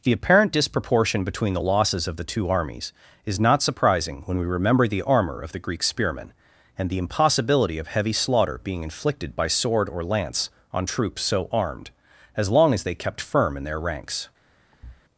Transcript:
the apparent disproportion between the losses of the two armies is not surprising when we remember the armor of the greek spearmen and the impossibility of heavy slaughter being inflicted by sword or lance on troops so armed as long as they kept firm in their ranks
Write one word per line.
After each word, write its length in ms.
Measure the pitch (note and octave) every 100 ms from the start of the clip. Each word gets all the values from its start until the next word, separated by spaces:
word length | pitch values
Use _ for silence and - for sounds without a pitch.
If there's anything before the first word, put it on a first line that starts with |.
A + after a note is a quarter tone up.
the 80 | -
apparent 400 | A2+ - F#3+ G#3
disproportion 720 | D3+ C#3 C3 - A#2 A2+ G#2+
between 300 | F#2+ - G#2+
the 80 | F2+
losses 480 | F2 G2+ G#2+ F#2 E2+
of 80 | E2
the 80 |
two 240 | E2+ - F2+
armies 460 | F#2 D2+ A#1+ - _ - _ -
is 120 | F#2+
not 240 | A2+ C#3+
surprising 600 | - - A#2 F2+ D#2+ C#2
when 140 | D2+ F#2
we 80 | F2
remember 420 | F2+ G2+ B2+ A#2
the 140 | G2
armor 400 | A#2 B2+ F2+ A#1+
of 100 | -
the 60 | F#2
greek 240 | - F2
spearmen 500 | - - G2 B1+ G#1+ _ _ _ _ -
and 100 | F#2
the 80 | F#2
impossibility 800 | F2+ - D#3 - A#2 C#3+ G2 D#2+
of 120 | D#2+
heavy 260 | A2 G#2+
slaughter 440 | A2 - A#2+ F2+ B1
being 180 | - F2+
inflicted 540 | D#2+ - D3 C#3+ D2+ B1
by 120 | E2
sword 420 | - B2 A2 G2+
or 120 | F2
lance 460 | E2+ G#2+ D#2 A#1+ - _ _
on 140 | -
troops 380 | F#2 - G2+ -
so 260 | - G2 -
armed 380 | A2+ F2 A#1 - _ _ _ - -
as 120 | G2
long 260 | B2 D#3+
as 100 | G#2+
they 100 | F#2
kept 260 | F2 G2+ -
firm 360 | - D3 F#2 C#2
in 80 |
their 160 | C#2+ D#2
ranks 480 | E2+ D2 G1+ - - _ _ _ _ _ - - _